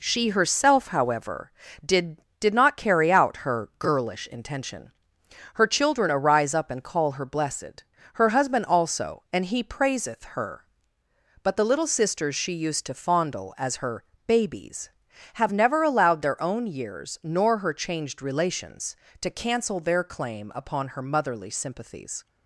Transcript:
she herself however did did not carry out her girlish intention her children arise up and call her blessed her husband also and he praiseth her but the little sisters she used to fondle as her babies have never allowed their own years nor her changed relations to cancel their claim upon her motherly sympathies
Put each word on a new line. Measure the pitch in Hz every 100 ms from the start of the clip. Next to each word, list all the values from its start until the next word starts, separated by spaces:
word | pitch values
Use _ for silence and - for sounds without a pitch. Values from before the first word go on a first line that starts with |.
she | - 240 233
herself | 196 170 - 285 269 -
however | 165 123 113 - 78 - _ - -
did | 147 185 170 156 _ _
did | 214
not | 220 277 -
carry | 220 170 160
out | 185 139 -
her | 143 117 101 _
girlish | 156 143 113 92 -
intention | 120 113 139 123 82 - _ _ _ _ - - -
her | 220
children | - 294 254 180
arise | 139 147 151 147
up | 160 -
and | 127
call | - 175 156 135
her | 131
blessed | 147 143 - - - _ _ -
her | - 226
husband | 240 277 254 190
also | 175 170 - 78 - _
and | 180 185
he | 240
praiseth | - - 277 262 - 113 - -
her | 101 - _ _ _ _ _ _ _ _
but | 190 196
the | 214
little | 285 320
sisters | - 202 - 147 139
she | -
used | 170 160 147 -
to |
fondle | 131 - 175 156 120 95 -
as | 131 -
her | 131 113 _ _ -
babies | 233 202 104 57 - - _ _ - -
have | - 220
never | 202 240 311
allowed | 311 240 175 160
their | 143 135
own | 165 220 233
years | 139 113 87 - -
nor | 160 170 214 226
her | 185
changed | 147 - 165 143 -
relations | 139 135 180 - 82 - - - _ -
to | 185
cancel | - 233 240 - 190
their | 160 175
claim | 175 - 127 107 107
upon | 127 - 147 135
her | 135
motherly | 131 151 143 113 95
sympathies | - 139 127 - - - - _ _